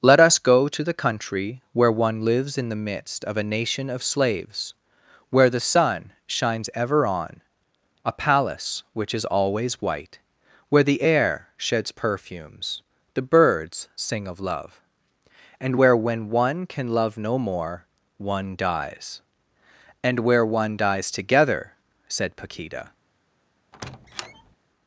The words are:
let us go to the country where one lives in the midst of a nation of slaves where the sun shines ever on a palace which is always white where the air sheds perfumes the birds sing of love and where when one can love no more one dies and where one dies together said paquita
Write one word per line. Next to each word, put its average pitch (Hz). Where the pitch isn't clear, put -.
let 135
us 165
go 127
to -
the 165
country 107
where 120
one 110
lives 131
in 123
the 107
midst -
of 107
a 107
nation 113
of 127
slaves -
where 131
the 120
sun 120
shines 113
ever 127
on 90
a 120
palace 139
which 107
is 107
always 101
white 80
where 147
the 143
air 135
sheds -
perfumes -
the 135
birds 131
sing 101
of 90
love 90
and 131
where 127
when 113
one 131
can 123
love 113
no 110
more 87
one 98
dies 85
and 123
where 117
one 110
dies 98
together 123
said -
paquita -